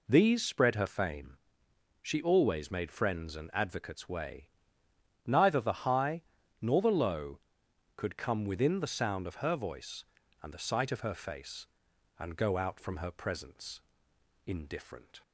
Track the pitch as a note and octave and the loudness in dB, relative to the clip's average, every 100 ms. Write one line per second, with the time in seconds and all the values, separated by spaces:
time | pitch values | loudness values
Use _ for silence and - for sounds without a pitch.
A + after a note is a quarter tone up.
0 | - D#3+ G#3+ A#3 - - B2 G#2 F#2+ - | 8 8 8 4 0 4 4 4 -2 0
1 | F#2 D2 C2+ C2+ _ _ _ _ _ _ | -2 -2 -12 -20 _ _ _ _ _ _
2 | - D3+ E3 F#3 B2 D#2 D2 F2+ E2+ - | -4 -2 4 6 6 2 -2 -4 -4 0
3 | G#2 F2 E2 D#2 D#2 G2 G2+ F2 - - | 0 0 -6 -8 -4 -2 -2 -4 -8 -12
4 | - F2 C#2+ B1+ - _ _ _ _ _ | -8 -6 -6 -10 -18 _ _ _ _ _
5 | _ _ - C#3 G3 D3+ A2 - C3 B2+ | _ _ 0 4 6 4 0 -2 0 2
6 | C#3 E3 _ _ _ _ A2 D3+ A3 F#3+ | 0 -4 _ _ _ _ 2 4 4 4
7 | A2 D#2+ C#2+ C#2 _ _ _ _ _ - | 2 0 -6 -10 _ _ _ _ _ -6
8 | G#2 - - A2 G2+ F#2+ C#3 F#3+ D3+ - | -6 -4 -2 0 0 2 2 2 -4 -2
9 | A2 F#2+ F2 - D3 E3 G2 C#2 - - | -2 -2 -4 -4 -4 -2 -4 -8 -12 -14
10 | - _ _ _ D#2 D2+ - A#2 C3 C3 | -16 _ _ _ -16 -10 -2 -2 0 -2
11 | A2+ F2+ - C#2+ - - - _ _ _ | -4 -6 -8 -10 -12 -14 -16 _ _ _
12 | _ - E2+ E2+ G#2+ F#2 F#2 - - F2+ | _ -12 -10 -2 0 0 -2 -6 -8 -6
13 | F2 - G#2 E2 C2+ - - - _ _ | -8 -6 -6 -6 -10 -16 -16 -16 _ _
14 | _ _ _ _ - F2+ D2 E2 - A#1+ | _ _ _ _ -8 -8 -6 -10 -12 -18
15 | G#1+ - _ | -18 -20 _